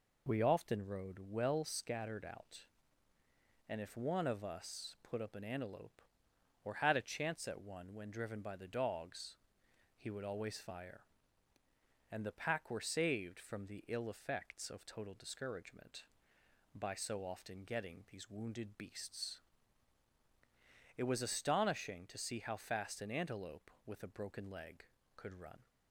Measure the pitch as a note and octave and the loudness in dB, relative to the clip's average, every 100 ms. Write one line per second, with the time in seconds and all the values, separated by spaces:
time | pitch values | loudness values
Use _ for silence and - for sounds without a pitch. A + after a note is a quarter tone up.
0 | _ _ - A2 A#2 E3+ - G#2+ G2 G2+ | _ _ 2 8 8 8 6 0 2 -2
1 | F#2+ F#2+ G2 A2 B2 D#3 D#3 - - A#2 | -4 -6 -2 4 6 4 2 -2 0 -2
2 | A2 G#2+ F2 - - - - _ _ _ | 0 -4 -6 -8 -12 -16 -18 _ _ _
3 | _ _ _ _ _ _ - A2 G2+ A#2+ | _ _ _ _ _ _ -4 -2 -2 0
4 | C3 F#3 D3+ G#2 G2+ F2 - - - - | 2 4 4 2 -2 -4 -6 -6 -8 -12
5 | - A#2 A2 G#2 G#2 C3+ A2+ F#2+ G#2+ - | -4 -2 -2 -4 -2 0 -2 -4 -12 -16
6 | - _ _ _ _ _ G#2 - D3 C#3 | -20 _ _ _ _ _ -6 4 6 6
7 | - - D3+ E3 - - G2+ F#2 F2+ G#2+ | 2 0 0 0 -2 -4 -4 -6 -6 -6
8 | G#2 G#2+ A2+ G#2+ G2+ F#2+ F#2 B2 B2+ E2+ | -4 -2 -2 -2 -4 -4 -2 4 4 4
9 | E2 - - - _ _ _ _ _ _ | -2 -8 -10 -12 _ _ _ _ _ _
10 | A#2 G2+ G2+ G#2 G#2+ - - F2+ F2+ F#2+ | -4 -2 0 0 0 -2 -6 -6 -8 -12
11 | - _ _ _ _ _ _ _ _ _ | -20 _ _ _ _ _ _ _ _ _
12 | _ A2 G#2 - - D#3 - A2+ - - | _ -2 -2 0 2 2 2 -2 2 4
13 | E3 B2 F2+ - - G#2 G2 G#2 - A#2 | 6 4 0 -8 -6 -6 -4 -8 -2 0
14 | A2+ G2+ - B2+ - - - - - - | 0 -4 -2 -2 -2 -8 -6 -6 -8 -6
15 | G2+ F#2+ - - C3+ G2 - - - - | -6 -6 -8 -4 -2 -4 -6 -16 -14 -16
16 | - _ _ _ _ _ _ G2+ G#2 F#2+ | -16 _ _ _ _ _ _ -2 -2 0
17 | - G#2 F#2+ F2+ - F#2+ F#2+ A#2 F#2+ E2+ | 0 0 0 -4 -6 -8 -2 -2 -2 -10
18 | - G2 - G2+ A2+ A2+ G#2+ G2+ G#2 - | -12 -12 -8 -4 -2 -2 -4 -6 -8 -6
19 | - - - - _ _ _ _ _ _ | -8 -6 -6 -6 _ _ _ _ _ _
20 | _ _ _ _ _ _ - - - - | _ _ _ _ _ _ -20 -20 -12 0
21 | B2+ B2 A#2+ - - E3 G#3+ D#3 - F2+ | 4 4 4 2 6 6 6 4 -2 -6
22 | F#2 - - A#2 - G#2+ - A2 G2+ - | -8 -6 -2 -2 -2 -4 2 0 0 -4
23 | G#2 C3 E3+ A2 F2 D2+ - - - G2+ | -2 0 0 -2 -4 -8 -14 -16 -10 -6
24 | G2 - G2+ - G2 F#2 E2 D#2+ - _ | -6 -4 -4 -4 -6 -6 -8 -12 -20 _
25 | _ - G#2 F#2 D#2+ - - _ _ | _ -10 -10 -8 -12 -12 -20 _ _